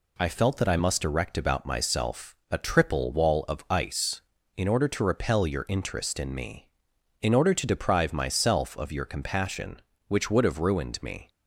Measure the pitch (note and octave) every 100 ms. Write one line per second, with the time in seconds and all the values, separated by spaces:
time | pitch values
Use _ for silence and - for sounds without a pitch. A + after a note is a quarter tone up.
0 | _ - F2 - A#2+ - G2+ E2+ F2+ -
1 | D#2+ D2+ F2 - D2 C2+ - A#1+ - -
2 | A#1 - - _ _ - - - D#3+ D2+
3 | B1+ D2 D#2+ D#2 - D2 - F#2 - -
4 | - - _ _ _ - F#2+ A#2+ C#3+ -
5 | G2+ E2 - A2 E2+ C#2 - G2 - -
6 | - - C2 C2+ - - _ _ _ _
7 | _ _ A2 A#2+ F3 F#3 A2+ F#2+ - F#2
8 | E2 D#2 C2 - A#2+ F2+ C2 - D2 C#2+
9 | B1+ D2 - F#2+ F#2+ - F#2+ - _ _
10 | _ G2+ - G#2+ A2+ D2 F2 F#2+ C2+ -
11 | A#1 - - _